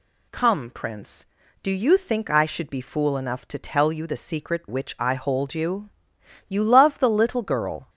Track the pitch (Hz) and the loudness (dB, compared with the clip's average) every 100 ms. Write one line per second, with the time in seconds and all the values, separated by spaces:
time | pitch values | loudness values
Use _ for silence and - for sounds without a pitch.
0 | _ _ _ - 240 180 120 - 117 107 | _ _ _ 0 2 2 -4 -8 -8 -6
1 | - - - _ _ _ 190 190 240 381 | -6 -8 -10 _ _ _ -4 -2 2 2
2 | - 220 214 151 156 - 151 139 - 151 | 2 -4 2 2 2 -2 -6 -6 -4 -2
3 | 147 139 131 123 - 135 - 147 151 156 | 0 0 -4 -6 -8 -10 -2 2 2 0
4 | 160 131 - 156 - 170 - 127 - - | -4 -4 -2 -4 -4 -6 -4 -6 -6 -4
5 | 123 131 - 131 139 160 165 196 208 _ | -2 0 -2 -2 -2 -4 -4 -4 -10 _
6 | _ _ _ - _ 196 214 247 294 - | _ _ _ -20 _ -2 6 8 6 4
7 | 247 208 233 254 208 127 95 78 - | 0 2 2 0 -2 0 0 -6 -10